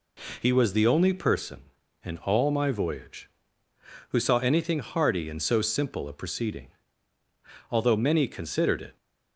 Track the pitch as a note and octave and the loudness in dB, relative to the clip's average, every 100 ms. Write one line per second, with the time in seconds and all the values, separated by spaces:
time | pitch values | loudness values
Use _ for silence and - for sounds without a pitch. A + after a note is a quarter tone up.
0 | _ - - - B2 B2+ A2+ G2 A2 D#3 | _ -18 -14 -2 2 4 4 4 4 4
1 | F#3 F#3 C3+ F#2 - C2+ - _ _ _ | 2 2 0 0 -2 -14 -18 _ _ _
2 | F2+ E2 - G#2+ C#3+ C#3+ C#3+ G#2+ F2 C#2+ | -10 -6 0 2 2 0 -2 0 -2 -4
3 | C2+ - - _ _ _ _ _ - - | -10 -18 -20 _ _ _ _ _ -20 -20
4 | - B2+ - A#2+ B2 D#3+ E3 D#3+ A#2 E3+ | -4 -2 2 2 2 0 0 -4 -4 0
5 | D3 F#2 D#2 D#2 - A2+ G#2 - C#3+ F2+ | 2 0 -4 -6 0 0 0 -2 -4 -4
6 | D2 C#2+ - - A2+ C#2+ C2 _ _ _ | -8 -8 -10 -4 -4 -6 -14 _ _ _
7 | _ _ _ _ - - _ A#2 A2+ A2 | _ _ _ _ -20 -20 _ 2 2 2
8 | B2+ D#3+ C3+ - D#2+ - D#3+ D#2+ D#2 _ | 2 2 0 -4 -6 0 0 0 -4 _
9 | _ _ _ | _ _ _